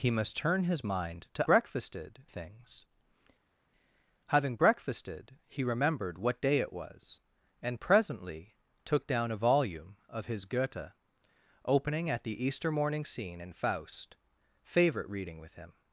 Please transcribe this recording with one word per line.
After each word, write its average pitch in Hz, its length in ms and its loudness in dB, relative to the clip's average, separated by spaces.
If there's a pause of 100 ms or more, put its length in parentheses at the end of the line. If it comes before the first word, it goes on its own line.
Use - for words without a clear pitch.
He 127 80 2
must 113 260 0
turn 185 280 0
his 170 200 0
mind 87 520 -2
to - 120 0
breakfasted - 840 0
things. 98 600 -10 (1400)
Having 139 300 2
breakfasted, 117 880 0
he - 160 -6
remembered 120 560 0
what 117 240 0
day 139 160 2
it - 140 -2
was, - 480 -12 (420)
and 120 180 -4
presently 90 760 2 (300)
took 147 200 0
down 117 240 0
a 110 60 -2
volume 104 600 2 (100)
of 113 160 -6
his 107 220 -4
Goethe, 123 480 -2 (720)
opening 151 420 2
at 120 140 -2
the 123 200 -4
Easter 139 280 -2
morning 147 340 0
scene 87 340 -6
in 87 140 -10
Faust, - 640 -6 (460)
favourite 156 480 2
reading 87 280 -6
with 80 180 -16
him. 87 180 -16 (180)